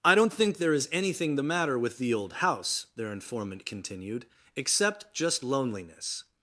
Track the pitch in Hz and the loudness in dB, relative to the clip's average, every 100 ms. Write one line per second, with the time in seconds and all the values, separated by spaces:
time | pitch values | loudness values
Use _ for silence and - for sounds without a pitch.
0 | 170 196 226 - 214 - 170 147 127 170 | 8 6 6 4 2 4 2 2 2 0
1 | 190 - 160 143 143 175 160 123 117 - | 0 0 0 0 0 0 2 0 0 -2
2 | 123 113 98 - 180 117 87 - - - | 0 0 0 0 0 0 -4 -6 -6 -8
3 | 110 101 - 120 101 95 - 104 - 95 | -6 -6 -6 -6 -6 -8 -10 -10 -10 -10
4 | 95 117 - _ _ - 131 - 202 202 | -8 -8 -10 _ _ -8 -2 2 2 0
5 | - - 165 160 123 135 127 101 82 80 | -12 -4 -2 -2 -2 -2 -2 -4 -10 -12
6 | - - - _ | -10 -10 -14 _